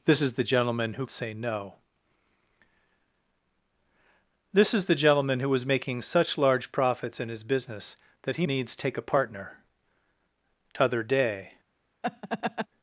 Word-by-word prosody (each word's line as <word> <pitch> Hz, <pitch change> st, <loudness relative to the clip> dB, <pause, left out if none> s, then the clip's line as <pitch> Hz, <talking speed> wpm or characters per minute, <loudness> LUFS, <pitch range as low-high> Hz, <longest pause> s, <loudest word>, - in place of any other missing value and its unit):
This 155 Hz, -2 st, +6 dB
is 135 Hz, -4 st, +3 dB
the 125 Hz, -, -1 dB
gentleman 120 Hz, -2 st, 0 dB
who 135 Hz, -, -5 dB
say 115 Hz, -2 st, +1 dB
no. 110 Hz, -4 st, -6 dB, 2.8 s
This 205 Hz, +3 st, +7 dB
is 200 Hz, -5 st, +3 dB
the 170 Hz, -, +3 dB
gentleman 145 Hz, -3 st, +4 dB
who 135 Hz, +2 st, -2 dB
was 130 Hz, -2 st, +1 dB
making 130 Hz, -2 st, -1 dB
such 170 Hz, -1 st, +3 dB
large 135 Hz, -3 st, +2 dB
profits 125 Hz, -3 st, -1 dB
in 120 Hz, -2 st, -6 dB
his 115 Hz, -1 st, -9 dB
business 120 Hz, -4 st, -2 dB, 0.3 s
that 135 Hz, -, -4 dB
he 175 Hz, -, +1 dB
needs 130 Hz, -5 st, 0 dB
take 135 Hz, -2 st, -4 dB
a -, -, -5 dB
partner, 110 Hz, -9 st, -2 dB, 1.1 s
t'other 115 Hz, -2 st, +1 dB
day. 110 Hz, -6 st, -1 dB
130 Hz, 130 wpm, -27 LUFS, 115-135 Hz, 2.8 s, This